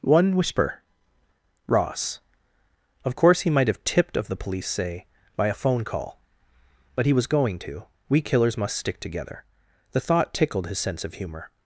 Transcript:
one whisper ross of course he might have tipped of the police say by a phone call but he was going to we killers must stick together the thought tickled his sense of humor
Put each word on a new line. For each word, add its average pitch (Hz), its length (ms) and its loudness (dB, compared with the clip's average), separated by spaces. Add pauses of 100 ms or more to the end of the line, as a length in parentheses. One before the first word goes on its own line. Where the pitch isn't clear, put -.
one 175 320 4
whisper - 460 0 (840)
ross - 540 -2 (840)
of 123 100 -2
course 175 260 6
he 175 100 0
might 139 160 4
have 104 160 -2
tipped - 340 0
of 107 120 -4
the 101 60 -2
police 95 320 -6
say 90 380 -6 (300)
by 104 120 0
a 104 60 0
phone 123 300 0
call - 360 -8 (760)
but 123 100 0
he 143 80 4
was 123 140 2
going 123 320 0
to 73 260 -10 (240)
we 143 100 4
killers 120 380 2
must 104 200 -4
stick - 220 -6
together - 460 -10 (460)
the - 80 0
thought 170 340 0
tickled 98 320 0
his 90 140 -6
sense 90 260 -4
of 85 80 -10
humor 80 380 -10 (140)